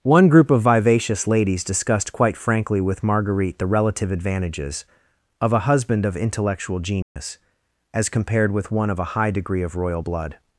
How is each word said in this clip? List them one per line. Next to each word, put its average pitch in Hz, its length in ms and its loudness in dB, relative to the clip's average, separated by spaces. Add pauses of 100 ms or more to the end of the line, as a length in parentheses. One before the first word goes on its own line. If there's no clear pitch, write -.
One 170 260 6
group 151 200 8
of 127 140 4
vivacious 117 640 2
ladies 104 360 0
discussed - 480 -2
quite 113 240 0
frankly 110 460 -2
with 95 220 -2
Marguerite 101 560 0
the 95 80 -2
relative 107 440 0
advantages 87 720 -4 (560)
of 117 140 0
a 110 160 0
husband 117 380 0
of 92 100 -4
intellectual 101 640 -4
genius 95 580 -8 (560)
as 110 160 -2
compared 110 420 0
with 101 200 -4
one 107 180 -2
of 95 80 -2
a 87 160 -6
high 110 160 0
degree 95 320 -4
of 85 140 -6
royal 90 260 -4
blood. 82 400 -8 (180)